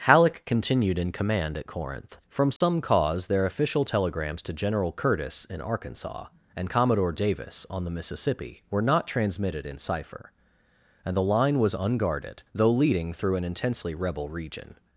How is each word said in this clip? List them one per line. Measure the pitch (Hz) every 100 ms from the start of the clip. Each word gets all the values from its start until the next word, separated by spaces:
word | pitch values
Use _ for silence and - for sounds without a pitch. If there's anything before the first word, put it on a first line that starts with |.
Halleck | - 151 170 -
continued | - 117 - 131 101 87
in | 87
command | - 101 107 78 76
at | -
Corinth. | 87 71 64 - - _
From | - 143
some | - 175 170
cause, | - 98 76 87 90
their | 98
official | 95 - 147 151
telegrams | 131 107 92 80 76 80
to | -
General | 80 101 107 87
Curtis, | - 139 90 67 - -
in | 90
Arkansas, | 90 117 - - - - - _ _
and | - 90
Commodore | 120 123 107 90
Davis, | 78 104 95 - - -
on | 95
the | 87
Mississippi, | 85 - - - 127 80 - _
were | 101
not | 113 160 -
transmitted | 127 104 87 98 78 71
in | 76
cipher; | - 82 - - - _ _ _ _ _ _ _
and | 92 92
the |
line | 95 107 139 143
was | 110
unguarded, | 78 98 120 95 73 - - _
though | 98 113
leading | 120 147 92 82
through | 82 98
an | 92
intensely | 87 87 123 120 87 80
Rebel | 90 73 73
region. | 82 78 - - - _